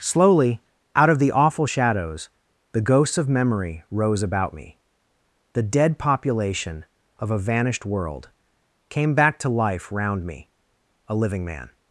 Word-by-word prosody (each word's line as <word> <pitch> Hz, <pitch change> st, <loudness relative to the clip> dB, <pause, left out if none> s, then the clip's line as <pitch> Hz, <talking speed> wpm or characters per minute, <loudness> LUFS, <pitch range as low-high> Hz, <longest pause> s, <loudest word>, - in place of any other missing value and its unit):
Slowly, 160 Hz, -, +4 dB, 0.3 s
out 155 Hz, -, +7 dB
of 155 Hz, -, +3 dB
the 140 Hz, -1 st, +4 dB
awful 150 Hz, +2 st, +3 dB
shadows, 105 Hz, -, -1 dB, 0.4 s
the 115 Hz, -, -1 dB
Ghosts 135 Hz, +8 st, +3 dB
of 160 Hz, -6 st, 0 dB
Memory 105 Hz, -11 st, -1 dB
rose 105 Hz, 0 st, 0 dB
about 95 Hz, -2 st, -2 dB
me. -, -, -18 dB, 0.8 s
The 120 Hz, -, -1 dB
dead 150 Hz, +8 st, +2 dB
population 105 Hz, -, -2 dB, 0.3 s
of 110 Hz, -, -5 dB
a 110 Hz, -, 0 dB
vanished 115 Hz, +4 st, -1 dB
world 90 Hz, -, -6 dB, 0.6 s
came 150 Hz, 0 st, 0 dB
back 150 Hz, 0 st, +4 dB
to 135 Hz, -, -3 dB
life 110 Hz, -6 st, -2 dB
round 100 Hz, -2 st, -3 dB
me, 85 Hz, -6 st, -13 dB, 0.6 s
a 110 Hz, -, -5 dB
living 100 Hz, -4 st, -2 dB
man. 75 Hz, -8 st, -11 dB
110 Hz, 145 wpm, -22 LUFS, 95-140 Hz, 0.8 s, out